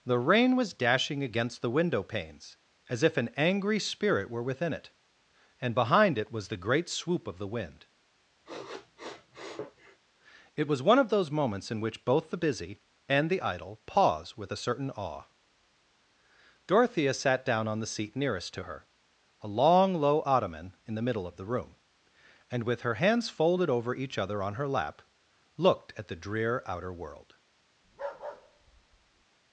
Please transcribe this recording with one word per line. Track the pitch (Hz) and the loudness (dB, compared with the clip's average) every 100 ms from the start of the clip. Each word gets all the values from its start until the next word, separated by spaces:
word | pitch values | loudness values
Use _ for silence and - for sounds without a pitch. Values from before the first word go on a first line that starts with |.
The | - 123 | 0 0
rain | 127 214 254 | 4 4 6
was | 254 214 | 4 0
dashing | - 120 127 - 143 | 0 2 4 2 -4
against | 135 117 117 - | -2 -2 -2 -2
the | 123 | 0
window | 135 170 120 | 2 2 0
panes | 92 110 80 73 - - _ _ - | -2 -6 -8 -14 -20 -20 _ _ -8
as | 123 | 2
if | 156 147 | 2 2
an | 117 - | -2 0
angry | 160 196 196 214 | 2 2 0 -2
spirit | - - 208 117 95 | -2 -2 0 0 -2
were | 117 | -6
within | 120 131 170 | -4 -4 -4
it, | 110 - _ _ _ _ _ _ _ | -6 -10 _ _ _ _ _ _ _
and | 123 | -2
behind | 113 113 180 208 110 | 0 4 6 6 2
it | 107 | -4
was | 113 98 | -6 -6
the | 104 | -6
great | 95 143 175 | 0 0 0
swoop | - - 170 - | -6 -2 -2 -4
of | 90 | -10
the | 101 | -6
wind; | 117 87 - - _ _ _ _ _ - - - - _ _ - - _ - - - - _ - _ _ _ - - _ - | -6 -8 -12 -20 _ _ _ _ _ -16 -14 -12 -14 _ _ -16 -16 _ -16 -14 -12 -14 _ -20 _ _ _ -20 -20 _ -6
it | 147 | -2
was | 139 | 2
one | 139 254 | 6 6
of | 226 | 6
those | 208 160 | 2 0
moments | 151 135 98 - | 0 0 -2 -4
in | 110 | -4
which | 110 - - | -4 -2 0
both | 147 160 | 0 0
the | 185 | -2
busy | 165 120 87 104 _ _ - | -2 -2 -10 -14 _ _ 0
and | 139 160 | 0 2
the | 190 | -2
idle | 113 90 80 107 | -2 -6 -10 -14
pause | - 202 165 78 80 | -2 4 4 2 -6
with | - 98 | -12 -8
a | 104 | -4
certain | - 120 135 | -4 -4 -6
awe. | 110 92 71 - _ _ _ _ _ _ _ _ _ _ _ _ _ | -6 -8 -10 -16 _ _ _ _ _ _ _ _ _ _ _ _ _
Dorothea | - 190 240 - 139 | 4 4 6 4 2
sat | 131 139 131 | 2 2 2
down | - 113 110 | 2 0 0
on | 107 | -2
the | 110 | -4
seat | - 107 131 | -6 -6 -2
nearest | 139 95 - | -2 -2 -6
to | - | -10
her, | 87 73 _ _ _ _ _ _ | -10 -12 _ _ _ _ _ _
a | 107 | -6
long | 104 147 180 190 | 2 6 6 4
low | 180 143 147 | 2 2 2
ottoman | 143 131 101 80 90 - - | 2 2 0 -8 -14 -16 -8
in | |
the | 110 | -4
middle | 120 110 90 | -2 -2 -6
of | 85 | -10
the | |
room, | 95 120 71 - _ _ _ _ - _ _ | -6 -6 -6 -18 _ _ _ _ -20 _ _
and | 123 | -4
with | 113 117 | -2 -2
her | 120 | -2
hands | 107 180 240 226 | 2 2 2 -2
folded | - 160 180 175 | 0 2 4 2
over | 123 113 | 0 -2
each | 123 131 - | -4 -4 -4
other | 95 104 | -2 -2
on | 98 | -4
her | 104 143 | -4 -2
lap, | 131 76 - _ _ _ _ _ - | -2 -4 -8 _ _ _ _ _ 2
looked | 180 - - - | 2 2 -4 -14
at | 101 | -12
the | 87 | -10
drear | 98 110 113 123 | -6 -2 0 -2
outer | - 87 90 | -4 -8 -8
world. | 87 80 71 - _ _ _ _ _ _ - 554 - - - _ _ _ _ _ _ _ _ _ _ _ | -10 -12 -14 -20 _ _ _ _ _ _ -10 -10 -10 -14 -14 _ _ _ _ _ _ _ _ _ _ _